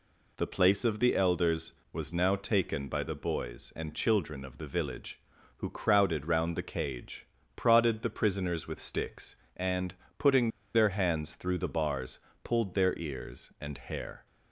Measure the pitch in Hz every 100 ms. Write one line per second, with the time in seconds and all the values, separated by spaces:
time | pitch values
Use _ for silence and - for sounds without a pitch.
0 | _ _ _ - 85 - 92 101 117 104
1 | 123 92 92 87 85 82 - _ _ 85
2 | 76 87 90 98 - 104 85 76 69 73
3 | 71 76 85 76 62 58 - - 80 -
4 | - 107 80 69 67 65 76 85 73 60
5 | - - _ _ - _ 95 - - 101
6 | 98 78 76 82 85 85 - - 73 62
7 | 57 - _ _ _ - 120 117 117 110
8 | 113 - 110 95 90 85 - 78 - -
9 | 64 - - - _ - 92 92 92 -
10 | - _ 143 131 117 - _ 113 107 98
11 | 90 80 76 - 90 90 85 80 76 69
12 | 65 - _ _ - 117 101 98 92 -
13 | 80 65 58 64 - _ 73 71 - 76
14 | 55 52 _ _ _